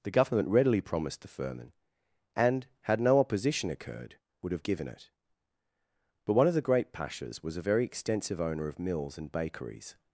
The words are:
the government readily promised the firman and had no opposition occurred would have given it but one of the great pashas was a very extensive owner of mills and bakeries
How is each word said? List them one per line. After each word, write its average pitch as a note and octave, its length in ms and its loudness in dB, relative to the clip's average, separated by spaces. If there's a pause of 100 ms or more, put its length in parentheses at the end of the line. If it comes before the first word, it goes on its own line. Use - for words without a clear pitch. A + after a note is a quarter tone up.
the G#2 80 -6
government A#2 380 4
readily A#2 320 4
promised D#2 400 -4
the - 60 -18
firman B1+ 460 -8 (640)
and B2 320 2 (140)
had A2 180 2
no B2+ 200 6
opposition A#2 500 0
occurred A#1+ 480 -10 (240)
would F2 100 -4
have F2 120 -4
given D#2 240 -2
it - 240 -16 (1120)
but G#2+ 80 0
one B2+ 140 6
of F3 60 2
the D#3+ 80 0
great B2+ 300 2
pashas C#2 520 -8
was D#2+ 140 -6
a F2 40 -6
very G#2 240 2
extensive G#2 560 -4
owner D#2+ 280 -2
of D2 120 -8
mills D#2+ 380 -4
and D2+ 140 -10
bakeries C2+ 640 -8 (180)